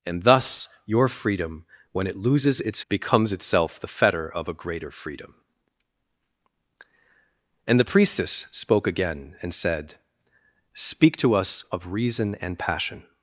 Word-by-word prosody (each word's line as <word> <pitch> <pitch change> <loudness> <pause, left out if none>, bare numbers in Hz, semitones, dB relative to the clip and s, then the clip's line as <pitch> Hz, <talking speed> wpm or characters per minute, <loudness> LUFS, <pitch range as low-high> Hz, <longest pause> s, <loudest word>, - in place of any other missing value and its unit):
And 85 0 -7
thus 130 +1 +7 0.2
your 115 +5 +2
freedom 85 -9 -6 0.3
when 95 +1 -4
it 95 - -8
loses 135 +5 +2
its 110 - -3
becomes 110 +2 0
itself 95 - -1
the - - -11
fetter 80 -1 0
of - - -9
a - - -6
greater 85 -1 -10
freedom. - - -15 2.3
And 120 +2 +3
the - - +5
priestess 200 +5 +3
spoke - - +2
again 80 -4 -5
and 90 -1 -5
said: 75 -3 -1 0.8
Speak 155 0 +4
to 125 -5 +2
us 95 -1 -1
of 90 0 -8
Reason 110 -1 -2
and 90 -2 -9
Passion. - - -5
100 Hz, 135 wpm, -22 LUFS, 85-120 Hz, 2.3 s, thus